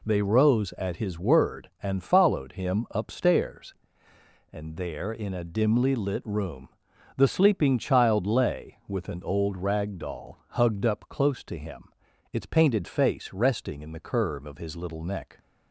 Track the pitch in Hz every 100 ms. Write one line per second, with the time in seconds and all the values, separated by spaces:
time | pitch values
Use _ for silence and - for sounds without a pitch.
0 | 107 104 98 113 147 117 101 - 92 90
1 | 104 82 98 160 85 65 - _ 98 95
2 | - 190 170 82 67 - 90 98 - 104
3 | - - 175 160 69 - - _ _ _
4 | _ - _ _ _ - 78 80 87 76
5 | 95 113 101 92 85 95 107 117 131 127
6 | 98 101 107 104 95 67 67 _ _ _
7 | - - 135 - 202 202 139 127 - 131
8 | 120 107 95 117 113 67 - _ - 98
9 | 95 87 85 101 101 95 95 104 104 92
10 | 76 64 60 - _ - 120 101 113 107
11 | - - 143 135 - 82 78 65 - _
12 | _ _ _ 107 - - 160 113 - -
13 | 131 82 - 95 123 127 - 73 78 80
14 | - 120 95 71 71 78 82 82 85 80
15 | 82 95 - - _ _ _